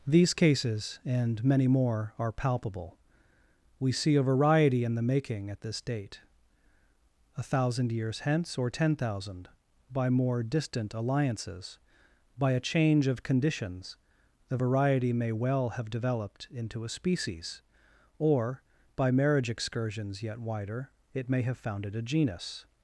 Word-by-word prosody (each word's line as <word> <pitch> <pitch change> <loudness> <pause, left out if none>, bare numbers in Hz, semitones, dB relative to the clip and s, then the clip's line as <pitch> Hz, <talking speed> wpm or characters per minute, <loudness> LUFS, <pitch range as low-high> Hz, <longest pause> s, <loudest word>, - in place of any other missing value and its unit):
These 170 +4 +7
cases, 130 - +2
and 120 -4 -1
many 135 -1 +5
more, 120 -4 +2
are 115 0 -2
palpable. 125 -2 -4 0.8
We 130 -1 +1
see 150 +4 +3
a 140 - +5
variety 140 -1 +5
in 115 -1 -1
the 115 - -2
making 120 -6 -1
at 100 - -12
this 110 -1 -6
date. 110 -5 -8 1.2
A - - -4
thousand 125 -1 0
years 110 -2 -4
hence, 155 +2 -1
or 125 -2 -1
ten 160 +2 +2
thousand, 100 -7 -6 0.4
by 130 -1 0
more 125 -1 +2
distant 115 -4 -3
alliances, 115 -6 -2 0.6
by 135 -2 +2
a 125 - +2
change 155 +1 +4
of 130 -3 0
conditions, 120 - -1 0.5
the 130 - -1
variety 130 0 +3
may 120 -1 0
well 125 +2 0
have 110 0 -7
developed 115 -3 -4
into 115 -3 -8
a - - -7
species, 115 - -3 0.6
or, 135 -5 +1 0.3
by 130 -2 +2
marriage 135 -1 +3
excursions 110 -3 -5
yet 110 0 -7
wider, 115 +3 -7 0.2
it 130 -2 -6
may 130 -1 +1
have 125 -1 -3
founded 105 -4 -7
a 115 - -4
genus. 135 - -2
125 Hz, 140 wpm, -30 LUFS, 110-135 Hz, 1.2 s, These